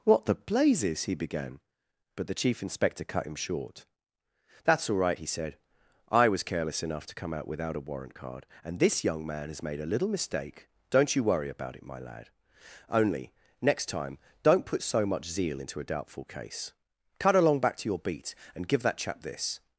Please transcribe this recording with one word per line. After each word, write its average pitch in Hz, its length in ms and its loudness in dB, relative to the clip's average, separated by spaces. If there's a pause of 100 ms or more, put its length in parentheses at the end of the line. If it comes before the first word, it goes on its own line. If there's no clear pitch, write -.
"What - 220 6
the 101 100 4
blazes" 190 680 2
he 98 100 -2
began, 71 460 -4 (560)
but 87 120 -4
the 95 80 -4
chief 123 280 0
inspector 95 400 0
cut - 240 -2
him 76 80 -8
short. 73 500 -6 (760)
"That's - 260 4
all 104 80 2
right," 90 220 2
he 80 80 -8
said. 78 300 -6 (520)
"I 117 180 6
was 95 160 2
careless 80 380 -2
enough 78 260 -4
to - 80 -16
come 82 180 -6
out 76 140 -6
without 78 280 -4
a 73 100 -6
warrant 67 300 -8
card, 65 320 -10 (180)
and 87 160 -6
this - 240 2
young 80 220 0
man 76 240 -6
has 78 140 -10
made 73 160 -6
a 78 60 -6
little 120 220 0
mistake. 82 600 -6 (220)
Don't 143 260 4
you 131 80 2
worry 80 260 2
about 64 260 -8
it, 60 80 -20
my 65 160 -12
lad. 58 300 -14 (580)
Only, 92 460 2 (280)
next - 260 0
time, 71 300 -6 (240)
don't 160 240 6
put - 160 -4
so 107 240 2
much 87 240 -2
zeal 85 300 -2
into 67 200 -8
a 71 100 -8
doubtful 71 340 -6
case. - 480 -12 (480)
Cut 190 160 4
along 156 240 6
back 127 180 2
to 117 120 -4
your 90 100 0
beat - 340 -6 (220)
and 87 120 -6
give 127 160 2
that 117 140 0
chap - 240 -6
this." - 380 -8 (180)